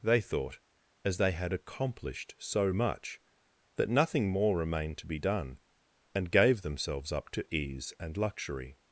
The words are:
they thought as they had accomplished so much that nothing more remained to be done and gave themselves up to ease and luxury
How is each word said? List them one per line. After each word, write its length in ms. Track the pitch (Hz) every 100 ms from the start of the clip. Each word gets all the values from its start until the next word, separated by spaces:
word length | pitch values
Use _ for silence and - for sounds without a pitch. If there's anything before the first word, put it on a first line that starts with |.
they 180 | 113 120
thought 380 | - 76 65 - _ _ _ _
as 140 | 101 90
they 160 | 95
had 220 | 85 90
accomplished 800 | 90 - - 131 - 69 64 - -
so 340 | - 107 98
much 480 | 92 117 - - - _ _ _ _ _ -
that 140 | 107
nothing 400 | 123 165 156 98
more 260 | 95 107 87
remained 420 | 80 80 78 80
to 80 | 80
be 120 | 78
done 400 | 92 104 67 65 _ _ _ _ _
and 180 | 98 90
gave 300 | 101 117 117
themselves 500 | 78 73 - 71 67
up 180 | 73 -
to 140 | - -
ease 400 | 80 69 67 - -
and 180 | 82 82
luxury 600 | 104 - - 67 65 - _